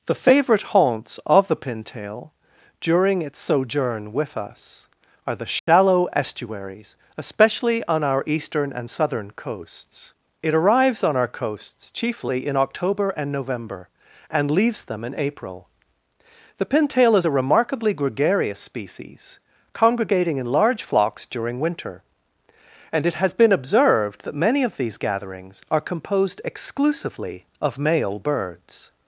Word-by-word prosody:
The - - +1
favourite 255 -5 +4
haunts 125 - +2
of 195 +5 +6
the - - +1
Pintail, 110 +1 -10 0.5
during 180 +3 +3
its 145 -2 -8
sojourn 125 -5 -1
with 150 +4 -3
us, 100 - -10 0.4
are - - -2
the - - -9
shallow 180 +1 +4
estuaries, 105 -7 -6 0.2
especially 230 +2 +3
on 160 -2 +1
our 135 -1 +1
eastern 150 -2 -2
and 120 -1 -7
southern 115 -7 -3
coasts. - - -12 0.3
It 155 0 0
arrives 230 +8 +4
on 150 - +2
our 125 -1 +2
coasts 105 -3 -9
chiefly 230 - -3
in 140 - -2
October 195 +9 0
and 145 -1 -4
November, 115 -10 -6 0.4
and 145 0 +1
leaves 210 +9 +1
them 110 0 -8
in 125 +3 -7
April. 115 -11 -6 0.9
The - - -1
Pintail 255 -7 +4
is 175 - 0
a 165 - +2
remarkably 215 - +2
gregarious 140 - 0
species, 105 -7 -10 0.3
congregating 210 - +2
in 125 -2 -4
large 220 - +3
flocks 105 -1 0
during 120 +1 -5
winter, 165 +2 -5 0.9
and - - 0
it 170 - +1
has 185 +3 0
been 230 -3 +6
observed 135 - +3
that - - -7
many 225 - +2
of 240 - -3
these 115 -6 -4
gatherings 95 -1 -6
are 155 - +2
composed 195 - -2
exclusively 295 - -3 0.2
of - - -2
male 145 -9 0
birds. 90 - -5
150 Hz, 135 wpm, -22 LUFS, 120-200 Hz, 0.9 s, of